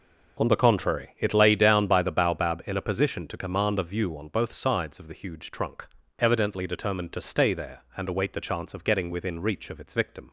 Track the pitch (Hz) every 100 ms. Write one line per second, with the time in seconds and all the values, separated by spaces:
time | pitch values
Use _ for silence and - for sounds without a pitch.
0 | _ _ _ - 120 110 120 101 90 76
1 | 67 _ 107 104 107 104 104 104 101 92
2 | 90 80 87 82 85 82 - 95 - 98
3 | 135 - 80 - 92 95 104 101 85 104
4 | 98 73 76 110 117 - 131 104 80 -
5 | 78 80 95 80 - - 85 - - -
6 | _ - 117 117 104 95 90 90 104 95
7 | 87 92 - - 127 85 67 64 _ -
8 | 92 90 98 - - 87 85 92 - 101
9 | 87 87 90 85 101 98 - 73 76 117
10 | 113 - 67